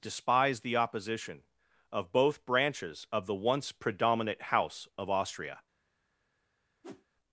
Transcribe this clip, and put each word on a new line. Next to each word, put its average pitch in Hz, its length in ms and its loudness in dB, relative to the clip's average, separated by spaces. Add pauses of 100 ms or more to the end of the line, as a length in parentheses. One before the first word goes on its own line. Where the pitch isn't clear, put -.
despised 127 600 2
the 120 120 -2
opposition 110 680 -2 (480)
of 98 220 -4
both 135 340 2
branches 123 640 0
of 101 160 -2
the 104 80 0
once 120 380 0
predominant 113 720 0
house - 440 0 (100)
of 95 120 -6
Austria. 90 520 -2 (1700)